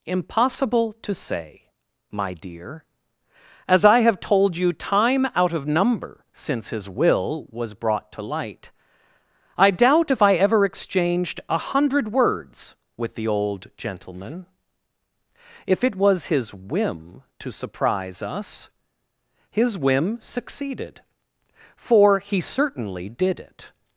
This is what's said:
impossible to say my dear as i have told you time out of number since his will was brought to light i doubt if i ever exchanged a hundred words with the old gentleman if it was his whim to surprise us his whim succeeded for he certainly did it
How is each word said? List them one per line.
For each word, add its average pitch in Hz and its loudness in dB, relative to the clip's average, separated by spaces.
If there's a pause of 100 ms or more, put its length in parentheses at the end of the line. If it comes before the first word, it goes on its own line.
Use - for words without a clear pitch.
impossible 226 0 (100)
to 208 -4
say - -8 (400)
my 98 -4
dear 90 -12 (800)
as 180 4
i 220 8
have 220 4
told 196 2
you 175 0
time 247 0
out 175 2
of 143 -4
number 156 0
since - -4
his 101 -6
will 120 0
was 113 -6
brought 107 -2
to - -10
light 120 -8 (840)
i 196 6
doubt 269 4
if 240 2
i 202 6
ever 196 2
exchanged 175 -2 (100)
a 160 0
hundred 262 0
words 113 -2 (200)
with 117 -6
the 110 -2
old 104 -2
gentleman 101 -10 (1200)
if - 0
it 254 0
was 190 2
his 127 -2
whim 98 -6 (160)
to 123 -8
surprise 101 -4
us 135 -10 (800)
his 220 0
whim 147 0
succeeded - -8 (760)
for 202 6
he 190 -2
certainly 104 -4
did 185 -2
it - -20 (240)